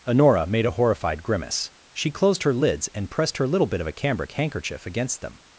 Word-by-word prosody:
Honora 125 - +6
made 115 +3 +1
a 120 - +2
horrified 120 -3 0
grimace; - - -2 0.2
she 155 - -1
closed 190 +3 +2
her 145 -3 +3
lids 140 +5 +1
and 100 -2 -6
pressed 160 0 0
her 135 - +1
little 185 +8 +3
bit 95 - -3
of 85 - -5
a 80 - -4
cambric 140 - -3
handkerchief 145 +1 -4
against 125 +2 -3
them. - - -13
130 Hz, 215 wpm, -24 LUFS, 115-150 Hz, 0.2 s, Honora